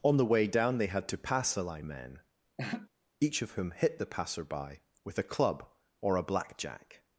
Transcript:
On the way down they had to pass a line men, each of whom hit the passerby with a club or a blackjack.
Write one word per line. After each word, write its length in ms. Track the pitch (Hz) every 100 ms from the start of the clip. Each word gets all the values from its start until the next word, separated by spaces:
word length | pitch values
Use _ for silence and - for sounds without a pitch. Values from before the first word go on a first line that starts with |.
On 140 | 151 143
the 80 |
way 220 | 117 113 107
down 320 | 117 120 127
they 80 | 101
had 200 | 95 -
to 80 | 92
pass 380 | - 131 123
a 60 | 101
line 240 | 87 78
men, 400 | 76 69 62 69 _ _ _ - 127 233 - _ _ _
each 220 | 151 -
of 80 | 110
whom 220 | - 90
hit 260 | - - -
the 80 | 101
passerby 760 | - 85 - 73 71 71 71 _ _
with 160 | 98 101
a 100 | -
club 400 | - 127 76 - _ _ _
or 160 | 101 92
a 60 |
blackjack. 800 | 85 95 - - 76 57 _ - _